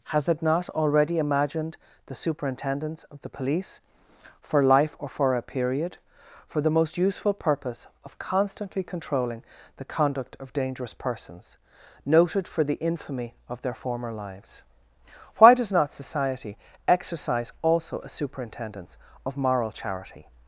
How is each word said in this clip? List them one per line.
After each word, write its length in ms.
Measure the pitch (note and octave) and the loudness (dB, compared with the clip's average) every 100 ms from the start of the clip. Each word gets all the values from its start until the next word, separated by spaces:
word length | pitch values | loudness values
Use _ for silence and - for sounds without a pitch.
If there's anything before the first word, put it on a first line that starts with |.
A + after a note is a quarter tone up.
Has 220 | - D3+ D3 | 0 -2 0
it 140 | D#3+ | 0
not 280 | D#3+ E3 F3 | 2 0 -2
already 480 | - D#3 D3 D3+ E3+ | -2 2 4 2 0
imagined 600 | D3 C#3+ D3 D#3+ D#3+ - _ _ - | 0 0 0 -2 -6 -10 _ _ -12
the 80 | |
superintendence 880 | C3+ - D#3 C#3+ B2+ C#3 C#3 D#3 D#3+ | -4 -2 -2 -4 -4 -4 -4 -4 -8
of 160 | - D3 | -14 -14
the 80 | - | -14
police, 520 | - C3 D#3+ F#3+ - _ _ _ - - - | -6 -2 -2 -2 -10 _ _ _ -20 -20 -20
for 220 | - D3 | 0 4
life 320 | C3+ C3+ D3+ - | 6 6 4 -4
or 80 | C#3+ | -12
for 280 | - C3+ | 0 0
a 60 | B2+ | 0
period, 580 | - C3+ B2 C3+ F3 - _ _ - - | -2 -2 -2 -2 -4 -8 _ _ -20 -20
for 140 | - D#3+ | -6 0
the 120 | D3 | 2
most 260 | D#3+ D#3+ - | 4 2 2
useful 360 | F#3+ F#3+ G#3 | 0 2 -2
purpose 540 | G3 E3 C#3+ C3 A#2+ - _ | 0 0 0 -2 -8 -14 _
of 140 | - - | -20 -14
constantly 680 | - F#3+ G3+ - G3 G3 | -2 0 0 -4 -6 -6
controlling 600 | F3+ E3+ - C3+ B2 A#2 - - - - | -4 -8 -2 -2 0 -6 -12 -20 -20 -14
the 80 | |
conduct 500 | - - D3 C3+ B2 - | -8 0 0 0 -8 -12
of 140 | C#3 | -6
dangerous 400 | C#3+ C3 B2+ B2 | -4 -4 -4 -8
persons, 640 | - C3 A#2 - F2 - - _ - - - | -4 -4 -4 -8 -12 -18 -20 _ -20 -20 -12
noted 420 | C#3 D#3+ E3+ G3+ F3+ | 4 4 4 0 -2
for 160 | - | -2
the 180 | C#3+ - | -2 0
infamy 540 | E3 E3+ - C3 A#2 _ - | -2 -4 -6 -8 -8 _ -12
of 140 | B2 | -6
their 140 | B2+ | -6
former 400 | A#2+ B2+ A#2+ A#2+ | -6 -6 -4 -6
lives? 500 | A2 G2+ F#2+ - - _ _ _ _ - - - - | -8 -10 -12 -14 -16 _ _ _ _ -20 -20 -20 10
Why 160 | A3 | 10
does 200 | B3 A3+ | 10 4
not 200 | F#3+ D3 | 2 2
society 640 | - C3+ D3+ C3+ B2+ G#2+ G2+ - - - | -4 -4 -2 0 -2 -8 -12 -20 -6 2
exercise 680 | B2 - E3 - A#2+ A#2+ - | 2 2 -2 0 0 -2 -2
also 400 | D#3+ E3 - - | 2 2 0 -8
a 80 | - | -6
superintendence 880 | - C#3+ - A2+ - A2 G2+ F2 - - - C3 | -6 -4 -4 -10 -8 -8 -8 -12 -16 -20 -10 -8
of 100 | C3 | -2
moral 340 | C3+ B2+ A2 | 2 2 0
charity? 580 | - A2 F#2+ F#2+ - - - | -4 -4 -6 -8 -18 -20 -20